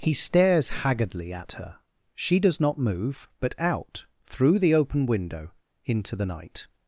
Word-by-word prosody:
He 160 Hz, -, +1 dB
stares 175 Hz, +1 st, +4 dB
haggardly 105 Hz, -10 st, -2 dB
at 90 Hz, -1 st, -10 dB
her; -, -, -14 dB, 0.4 s
she 180 Hz, +1 st, +3 dB
does 190 Hz, -5 st, +3 dB
not 145 Hz, -1 st, 0 dB
move, 120 Hz, +3 st, -4 dB
but 125 Hz, -, -3 dB
out, 170 Hz, 0 st, -4 dB, 0.2 s
through 145 Hz, +9 st, +2 dB
the 180 Hz, -6 st, +3 dB
open 145 Hz, -2 st, +2 dB
window, 85 Hz, -9 st, -4 dB, 0.3 s
into 110 Hz, -4 st, -2 dB
the 100 Hz, -, -3 dB
night. 90 Hz, -5 st, -8 dB
130 Hz, 155 wpm, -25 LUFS, 95-160 Hz, 0.4 s, stares